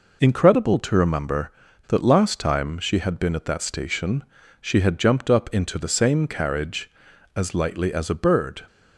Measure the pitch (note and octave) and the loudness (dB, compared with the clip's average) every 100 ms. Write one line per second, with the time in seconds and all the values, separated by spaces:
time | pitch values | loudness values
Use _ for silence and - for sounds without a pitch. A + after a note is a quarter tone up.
0 | _ _ C3+ C3 F3 A3 G#3+ E3+ - F#2+ | _ _ 2 6 6 6 2 0 2 2
1 | F2 D#2 C#2+ D2 D2 _ _ _ - A2 | 2 0 -2 -4 -4 _ _ _ -4 0
2 | A2+ D#3+ G#3 - - C#2+ C#2+ E2 - G2 | 4 4 4 -2 -2 -2 -2 -6 -4 -2
3 | F#2+ E2+ F2 E2 - D#2 - - C2+ - | -2 -2 -2 -2 -4 -6 -6 -8 -8 -6
4 | E2+ C3+ - _ - _ - G#2+ F#2+ E2+ | -4 -4 -6 _ -20 _ -2 2 2 2
5 | A2+ B2+ - A#2 - G2+ F2 D#2+ - - | 0 2 2 0 0 -4 -4 -6 -6 0
6 | A#2 D3 D#3 - D2+ D2 D#2 - - _ | 0 0 -2 -4 -4 -2 -6 -8 -14 _
7 | - _ _ - F2+ F2+ D#2+ - F2+ D#2+ | -20 _ _ -6 -4 -2 -4 -2 -4 -2
8 | D#2+ E2 E3+ D#3 C#2 - - _ _ | -4 -2 2 0 -2 -12 -20 _ _